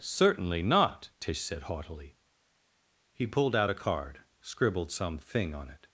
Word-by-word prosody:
"Certainly 90 - +3
not," - - +4
Tish - - -4
said - - -5
haughtily. 75 -3 -10 1.0
He 125 - -3
pulled 135 +2 +2
out 105 -2 +4
a 100 - 0
card 100 - -4 0.2
scribbled 85 -2 -1
some 85 -3 -3
thing 75 +2 -3
on 70 -3 -11
it. 70 - -19
85 Hz, 150 wpm, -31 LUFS, 75-110 Hz, 1.0 s, not